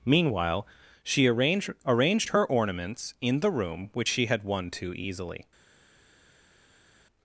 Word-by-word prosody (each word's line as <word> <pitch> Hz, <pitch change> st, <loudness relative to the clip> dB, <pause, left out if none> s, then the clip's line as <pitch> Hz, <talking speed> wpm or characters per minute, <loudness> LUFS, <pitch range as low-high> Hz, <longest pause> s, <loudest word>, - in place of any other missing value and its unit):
Meanwhile 125 Hz, -, +2 dB, 0.4 s
she 135 Hz, -3 st, +4 dB
arranged 135 Hz, -, +2 dB
arranged 135 Hz, -, +3 dB
her 205 Hz, 0 st, +3 dB
ornaments 105 Hz, -, -3 dB
in 130 Hz, +3 st, 0 dB
the 210 Hz, -, +2 dB
room 95 Hz, -, -5 dB
which 115 Hz, -2 st, 0 dB
she 125 Hz, -1 st, +3 dB
had 110 Hz, -2 st, -1 dB
won 100 Hz, -3 st, -4 dB
too 90 Hz, 0 st, -8 dB
easily. 90 Hz, -1 st, -9 dB
115 Hz, 125 wpm, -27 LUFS, 95-135 Hz, 0.4 s, she